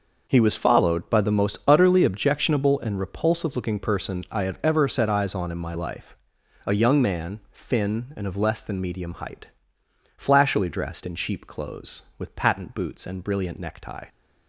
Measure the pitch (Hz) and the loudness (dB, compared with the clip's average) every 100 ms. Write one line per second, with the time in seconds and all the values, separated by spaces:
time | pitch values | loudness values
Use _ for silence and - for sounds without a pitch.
0 | _ _ _ 131 110 - - - 90 85 | _ _ _ 6 6 2 2 4 4 0
1 | - 110 104 104 101 - - 151 180 185 | 2 2 4 2 2 0 4 6 6 4
2 | 135 92 143 143 - 147 139 139 113 98 | 2 2 0 0 0 2 2 0 -2 -4
3 | 95 - 160 170 156 127 117 104 - 98 | -4 -2 0 0 -2 -4 -2 -2 0 -2
4 | - 90 90 107 95 92 156 156 139 - | -2 -6 -4 -4 -4 -2 0 2 0 0
5 | 107 104 101 95 87 85 85 82 76 - | 0 0 0 -2 -4 -4 -6 -4 -6 -8
6 | - - _ _ _ _ - 104 117 147 | -16 -20 _ _ _ _ -2 2 4 4
7 | 113 85 85 107 - - - 117 101 110 | 4 0 -4 -8 -14 -20 -2 0 0 -2
8 | 123 143 101 95 107 107 - 98 92 90 | -6 -6 -6 0 0 -2 -6 -4 -4 -6
9 | 87 82 - - - _ _ _ _ _ | -8 -8 -12 -12 -20 _ _ _ _ _
10 | _ _ - 139 143 123 92 87 73 85 | _ _ 4 6 6 2 0 -2 -6 -6
11 | - 85 - 98 - - 69 52 - - | -8 -8 -6 -6 -6 -8 -8 -8 -10 -10
12 | - _ - - 120 98 92 - 85 - | -12 _ -10 -2 0 0 -6 -6 -6 -6
13 | - 92 92 98 90 85 85 - - - | -10 -8 -4 -2 -4 -6 -10 -10 -12 -12
14 | - _ _ _ | -14 _ _ _